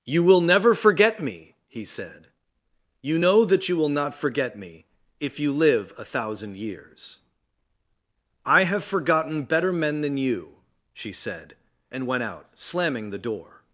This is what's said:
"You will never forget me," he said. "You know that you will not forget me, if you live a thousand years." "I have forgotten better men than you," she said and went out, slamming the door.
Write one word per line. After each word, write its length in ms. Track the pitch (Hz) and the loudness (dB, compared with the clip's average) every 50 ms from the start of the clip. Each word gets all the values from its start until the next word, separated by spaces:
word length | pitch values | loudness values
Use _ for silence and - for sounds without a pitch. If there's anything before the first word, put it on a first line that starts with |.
| _ | _
"You 180 | 123 143 170 170 | 0 0 2 6
will 180 | 180 190 180 | 6 6 6
never 320 | 170 170 180 202 190 233 214 | 6 4 4 6 6 4 2
forget 480 | - - 214 190 147 208 226 214 - | 6 4 4 4 6 2 2 2 -2
me," 360 | 165 123 95 82 80 - _ _ _ | -8 -8 -8 -10 -18 -20 _ _ _
he 180 | _ _ 117 104 | _ _ -12 -10
said. 440 | - - - 98 95 78 76 80 _ _ _ _ _ _ _ _ _ _ _ _ _ _ _ - | -8 -8 -10 -10 -12 -14 -20 -20 _ _ _ _ _ _ _ _ _ _ _ _ _ _ _ -6
"You 160 | 139 160 | -4 -2
know 260 | 165 170 180 196 220 233 | 2 2 4 6 6 6
that 240 | 175 190 185 - | 4 2 2 2
you 80 | - 180 | -2 0
will 140 | 165 156 147 | 0 0 0
not 260 | 143 147 143 147 - | 0 -2 -2 -4 -6
forget 420 | - - 143 117 143 135 120 110 | -4 -4 -2 -2 -2 -4 -4 -6
me, 280 | 104 98 87 82 80 _ _ _ _ _ _ _ _ | -12 -16 -16 -18 -20 _ _ _ _ _ _ _ _
if 200 | 151 135 - - | -8 -8 -6 -4
you 120 | 147 147 | -4 -2
live 400 | 139 147 160 151 131 110 98 92 - | 0 4 4 4 4 4 0 -4 -14
a 80 | - 110 | -16 -14
thousand 500 | - - 131 113 107 110 101 110 104 98 | -6 -6 -4 -4 -4 -6 -8 -10 -12 -10
years." 640 | 95 107 107 92 - 78 78 - - - - - _ _ _ _ _ _ _ _ _ _ _ _ _ _ _ _ _ _ _ _ _ _ _ _ _ _ | -8 -8 -8 -8 -10 -16 -20 -18 -16 -16 -16 -16 _ _ _ _ _ _ _ _ _ _ _ _ _ _ _ _ _ _ _ _ _ _ _ _ _ _
"I 180 | 127 147 175 190 | 2 4 4 4
have 200 | 170 196 208 - | 2 -2 -4 -4
forgotten 600 | - 196 185 143 151 165 156 160 143 156 156 135 | -2 -4 -2 2 2 2 2 0 -2 -6 -6 -2
better 300 | - 160 165 175 190 180 | 0 0 0 0 0 -2
men 260 | 170 156 151 147 151 | 0 -2 -2 -2 -2
than 160 | 151 143 139 | -4 -2 -2
you," 440 | 139 135 131 117 92 80 - - _ _ _ _ _ _ _ _ | -2 0 0 -2 -2 -6 -14 -20 _ _ _ _ _ _ _ _
she 180 | - - 107 | -12 -12 -10
said 460 | 92 - - 113 92 82 82 - - _ _ _ _ _ _ _ | -8 -6 -6 -6 -8 -10 -14 -20 -20 _ _ _ _ _ _ _
and 160 | - 131 131 | -10 -8 -4
went 160 | 123 127 123 117 | -2 -2 -2 -2
out, 340 | 107 87 78 - _ _ | -6 -8 -12 -16 _ _
slamming 520 | - - - - 180 175 160 135 113 107 104 | -4 -4 -2 0 0 -2 0 -2 -4 -6 -8
the 80 | 98 | -10
door. 480 | 95 95 117 107 92 80 - - - _ _ | -6 -4 -6 -6 -6 -8 -16 -20 -20 _ _